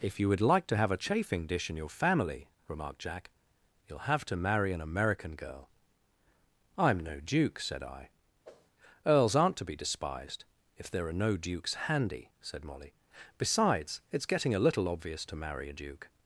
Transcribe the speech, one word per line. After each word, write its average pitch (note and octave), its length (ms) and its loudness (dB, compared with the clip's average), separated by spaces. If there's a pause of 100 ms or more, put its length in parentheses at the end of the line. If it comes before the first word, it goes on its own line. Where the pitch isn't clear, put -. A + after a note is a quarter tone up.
If - 180 -4
you G2+ 100 2
would G2 120 4
like E3+ 240 4
to A2 120 0
have G#2+ 140 4
a F#2 60 4
chafing C#3 500 -2
dish F2 220 -2
in E2 80 -6
your D#2 140 -6
family," B2+ 580 0 (200)
remarked D2+ 320 -8
Jack," - 300 -8 (580)
you'll - 200 -8
have D3 160 0
to F2+ 220 -2
marry G2+ 260 2
an E2+ 80 -2
American E2 560 0
girl."" C#2 320 -12 (1080)
I'm C3 220 6
no D#2 200 -6
Duke," C3 400 2
said C2+ 220 -6
I." C2 260 -12 (960)
Earls C3 300 6
aren't F3+ 220 6
to F#2+ 80 -6
be D#2 100 -6
despised, C2+ 680 -6 (320)
if - 120 -12
there F2 160 0
are E2+ 140 -2
no G#2+ 160 4
Dukes F2 380 -4
handy," - 680 -2
said - 240 -10
Molly." C#2 300 -12 (440)
Besides, B2 600 2 (100)
it's - 140 -2
getting E3 300 0
a G2 100 4
little A2 240 4
obvious E2 380 -6
to E2 100 -10
marry D2 320 -6
a C#2+ 60 -10
Duke." C#2+ 360 -12 (160)